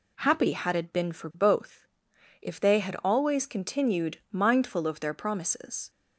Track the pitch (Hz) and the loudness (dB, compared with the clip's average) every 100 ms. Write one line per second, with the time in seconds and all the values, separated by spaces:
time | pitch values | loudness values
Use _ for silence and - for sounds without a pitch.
0 | _ - 269 320 214 165 180 175 170 175 | _ -4 0 2 2 0 -2 -2 -2 -4
1 | 175 160 160 170 208 185 - - _ _ | -4 -6 -12 2 4 4 -2 -20 _ _
2 | _ _ _ _ - 170 202 208 180 156 | _ _ _ _ -12 0 4 4 2 -4
3 | 190 233 294 285 - 202 180 277 269 175 | 0 2 2 -2 -2 -6 -4 0 0 2
4 | 165 - _ 180 208 254 247 180 156 151 | -2 -6 _ 0 4 4 2 -2 -2 -2
5 | 151 151 208 208 170 - - - - _ | -6 -4 -4 -4 -6 -8 -10 -12 -14 _
6 | _ | _